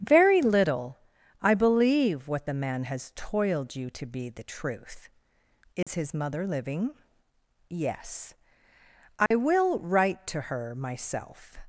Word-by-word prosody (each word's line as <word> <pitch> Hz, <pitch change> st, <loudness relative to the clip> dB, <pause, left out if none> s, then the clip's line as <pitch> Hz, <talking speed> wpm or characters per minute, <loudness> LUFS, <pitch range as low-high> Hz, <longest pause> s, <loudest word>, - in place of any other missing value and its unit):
"Very 360 Hz, -, +8 dB
little. 150 Hz, -, +2 dB, 0.5 s
I 200 Hz, +2 st, +7 dB
believe 230 Hz, -, +4 dB
what 145 Hz, 0 st, -4 dB
the 145 Hz, -, -4 dB
man 130 Hz, -2 st, -3 dB
has 130 Hz, 0 st, -7 dB
toiled 185 Hz, -11 st, -2 dB
you 130 Hz, -2 st, -7 dB
to 125 Hz, +3 st, -10 dB
be 125 Hz, -1 st, -8 dB
the 115 Hz, -1 st, -15 dB
truth." -, -, -9 dB, 0.7 s
"Is 180 Hz, -1 st, -3 dB
his 160 Hz, -5 st, -5 dB
mother 150 Hz, +3 st, -4 dB
living?" 155 Hz, -, -3 dB, 0.8 s
"Yes." -, -, -6 dB, 0.9 s
"I 210 Hz, +2 st, +5 dB
will 350 Hz, +10 st, +3 dB
write 190 Hz, +1 st, +1 dB
to 150 Hz, -, -4 dB
her 120 Hz, -3 st, -7 dB
myself. 125 Hz, -1 st, -8 dB
155 Hz, 130 wpm, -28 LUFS, 130-210 Hz, 0.9 s, Very